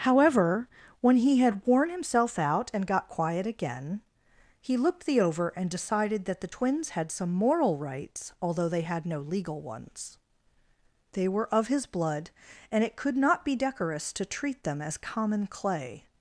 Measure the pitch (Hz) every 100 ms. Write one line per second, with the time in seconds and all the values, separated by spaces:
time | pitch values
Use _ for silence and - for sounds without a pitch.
0 | 254 262 302 254 170 196 240 - - _
1 | 247 254 254 262 247 202 240 254 320 359
2 | - 240 233 - 147 165 247 208 190 190
3 | - - 165 170 202 220 147 123 139 202
4 | _ _ _ _ _ _ - 247 302 349
5 | - 262 180 160 175 - 185 180 - 214
6 | 214 214 185 185 190 - 254 294 320 180
7 | 160 - 180 180 226 339 254 147 147 131
8 | - - - _ 175 165 170 170 165 170
9 | 165 151 143 190 165 151 147 117 117 -
10 | - - _ _ _ _ _ _ _ _
11 | _ 196 185 196 - 220 220 277 - 180
12 | 160 151 165 _ - - - 220 220 -
13 | 285 262 277 349 - 254 262 - 165 151
14 | - - 190 - 285 254 - 147 156 -
15 | - - 214 208 202 - 202 170 127 113
16 | _ _